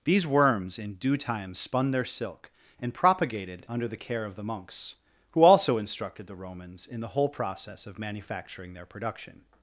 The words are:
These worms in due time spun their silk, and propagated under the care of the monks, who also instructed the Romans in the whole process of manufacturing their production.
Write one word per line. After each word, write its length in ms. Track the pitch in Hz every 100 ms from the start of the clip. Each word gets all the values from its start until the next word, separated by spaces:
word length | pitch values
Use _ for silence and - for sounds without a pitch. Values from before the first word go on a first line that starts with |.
These 220 | - 196
worms 540 | 165 139 139 110 92 101
in 160 | 104
due 220 | 92 131 143
time 360 | - 113 95
spun 380 | 90 - 127 135
their 140 | 131
silk, 460 | 123 - 107 80 - _ _ -
and 140 | 120
propagated 720 | - 180 190 147 110 92 90 -
under 180 | 120 117
the 100 | 110
care 280 | - 117
of 120 | 107 98
the 60 |
monks, 520 | 104 107 90 - - - _ _ _
who 120 | 160
also 340 | 165 190 - 117
instructed 500 | 101 - 98 - 95
the 80 |
Romans 520 | 92 92 90 90 90 -
in 140 | 120
the 80 | 113
whole 200 | 131 143
process 560 | - 107 92 - 95
of 140 | 107 92
manufacturing 760 | 107 104 98 98 - - 90
their 120 | 87
production. 560 | 87 104 113 - - - _ _